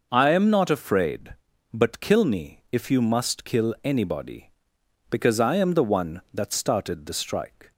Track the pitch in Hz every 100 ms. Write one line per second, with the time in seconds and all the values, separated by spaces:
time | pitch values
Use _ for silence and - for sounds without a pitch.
0 | _ 123 139 175 214 208 180 143 - 98
1 | 82 60 - - _ _ _ 113 117 -
2 | - 214 185 95 71 - _ 120 - 131
3 | 117 117 - - - 120 110 - 139 135
4 | 92 76 64 58 _ _ _ _ _ _
5 | _ 120 123 110 117 185 185 170 113 98
6 | 85 85 _ - 101 - - 110 - 82
7 | 73 - - 92 - _ -